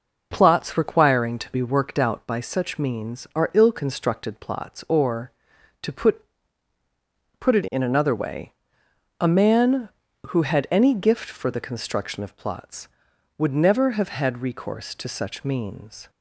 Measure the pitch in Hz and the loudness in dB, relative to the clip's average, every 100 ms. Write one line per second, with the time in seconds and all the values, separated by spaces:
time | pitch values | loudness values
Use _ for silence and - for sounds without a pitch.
0 | _ _ _ - 185 165 - - 151 - | _ _ _ 4 6 6 0 -4 0 4
1 | 147 127 117 117 - 127 120 139 131 - | 4 4 0 -4 -4 -4 0 0 0 0
2 | 123 - - 117 120 185 175 - 139 117 | 0 -2 -6 -6 -4 -4 -4 -4 -4 -4
3 | 110 120 - 156 160 208 226 - 139 - | -6 -10 -6 -2 2 6 6 4 -6 -2
4 | - 110 - 104 - 104 - - - 160 | -2 -2 -8 -10 -8 -6 -8 -14 0 2
5 | 131 117 120 _ _ _ _ _ - - | 2 -2 -8 _ _ _ _ _ -12 2
6 | 226 - _ _ _ _ _ _ _ _ | 2 2 _ _ _ _ _ _ _ _
7 | _ _ _ _ - 220 170 131 127 135 | _ _ _ _ 2 2 0 -2 0 2
8 | 147 123 - 71 - _ _ _ _ _ | 0 -2 -4 -6 -12 _ _ _ _ _
9 | _ _ 170 180 208 226 247 262 220 _ | _ _ 2 4 4 4 2 0 -4 _
10 | _ _ - 175 147 151 - 190 262 226 | _ _ -2 -2 2 0 2 2 4 4
11 | 214 226 - - 127 - - 120 - 104 | 2 0 -4 -6 -4 -4 -8 -10 -4 -6
12 | - - 101 _ 107 110 - - - _ | -4 -8 -8 _ -8 -8 -12 -20 -20 _
13 | _ _ _ - 151 139 175 214 262 208 | _ _ _ -4 -2 2 2 4 0 0
14 | 190 127 135 120 127 - - 107 - - | -4 -2 -2 -2 -6 -6 -10 -10 -12 -12
15 | 123 - 98 - 139 135 104 - 107 - | -10 -6 -6 -4 -4 -4 -4 -10 -16 -20
16 | - _ | -20 _